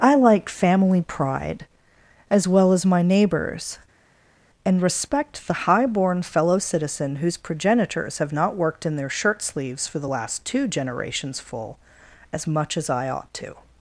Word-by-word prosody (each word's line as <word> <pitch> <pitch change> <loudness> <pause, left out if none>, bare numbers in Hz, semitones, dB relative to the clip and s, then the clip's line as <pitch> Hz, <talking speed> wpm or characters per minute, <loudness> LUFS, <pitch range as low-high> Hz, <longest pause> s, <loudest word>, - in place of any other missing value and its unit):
I 265 +3 +8
like 230 - +6
family 185 -1 +3
pride 135 - -5 0.6
as 200 -2 +4
well 185 0 +6
as 185 0 +1
my 180 -2 +4
neighbors, 195 +3 +1 0.9
and 185 -2 +3
respect 285 - -1
the - - -3
high 255 +3 +5
born 185 -5 +1
fellow 170 +2 +2
citizen 150 -6 -3
whose 170 +3 -1
progenitors 195 +5 -1
have 155 -1 -2
not 170 +7 0
worked 160 -1 -2
in 155 -2 -2
their 140 -1 -5
shirt 210 +4 0
sleeves 135 -7 -4
for 160 - -7
the 140 - -7
last 135 -1 -5
two 260 +1 -1
generations 135 - -5
full 110 -4 -11 0.5
as 155 -1 -6
much 155 0 -2
as 155 -3 -3
I 130 +1 -2
ought - - -8
to. - - -12
175 Hz, 160 wpm, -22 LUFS, 150-195 Hz, 0.9 s, I